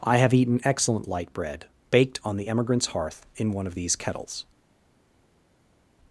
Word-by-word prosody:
I 120 +2 +5
have 130 +1 +5
eaten 125 -1 +5
excellent 120 -6 +1
light 85 -2 -6
bread, - - -7 0.2
baked 130 +1 +4
on 105 -2 -3
the 100 +1 -6
emigrant's 120 +2 +1
hearth - - -6
in 110 -1 -1
one 100 -1 -4
of 90 0 -9
these 90 -2 +1
kettles. - - -7
115 Hz, 155 wpm, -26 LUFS, 100-125 Hz, 0.2 s, I